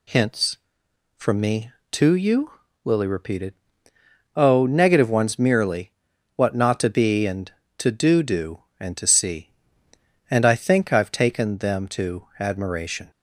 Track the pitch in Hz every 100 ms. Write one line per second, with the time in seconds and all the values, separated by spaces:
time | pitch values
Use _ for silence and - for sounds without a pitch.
0 | _ 131 107 - - - _ _ _ _
1 | _ _ - 101 104 110 113 _ _ -
2 | 147 180 202 240 302 - _ _ - 107
3 | 98 95 - 95 92 _ _ _ _ _
4 | _ _ _ - 139 127 127 147 180 175
5 | 113 110 110 - 123 120 98 87 92 _
6 | _ _ _ - 127 123 120 120 117 113
7 | 113 104 104 92 92 _ _ - 131 113
8 | 156 170 139 87 80 82 _ _ 92 87
9 | - - 95 80 - _ _ _ _ _
10 | _ _ _ 123 117 117 - 190 190 117
11 | 104 - 123 - 107 98 101 98 98 -
12 | 92 90 _ - 101 98 98 85 82 -
13 | 80 _